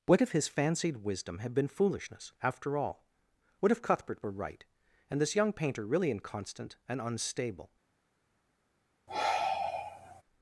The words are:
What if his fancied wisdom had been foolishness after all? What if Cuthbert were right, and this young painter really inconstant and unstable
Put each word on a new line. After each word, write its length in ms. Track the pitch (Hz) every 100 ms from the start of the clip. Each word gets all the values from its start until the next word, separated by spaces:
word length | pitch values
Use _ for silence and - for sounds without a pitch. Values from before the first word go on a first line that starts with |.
| -
What 140 | 180
if 100 | 247
his 160 | 156 -
fancied 500 | - 147 170 170 127
wisdom 420 | 101 95 - 90
had 140 | 120
been 140 | 123 143
foolishness 680 | - 196 - - - - _
after 340 | 127 - 143
all? 300 | 143 113 - _ _ _ _ _ _
What 120 | 185
if 100 | -
Cuthbert 420 | - 180 - -
were 80 | 107
right, 340 | 98 85 - - _ _ _ _
and 100 | 143
this 140 | 147
young 160 | 202 214
painter 340 | - 151 117
really 260 | 104 160 175
inconstant 640 | 104 - 107 95 - 113 - -
and 140 | 131
unstable 720 | 117 117 - - 123 90 - _ _ _ _ _ _ _ _ _ _ _ _ _ - - - - - - - - - - - - _ _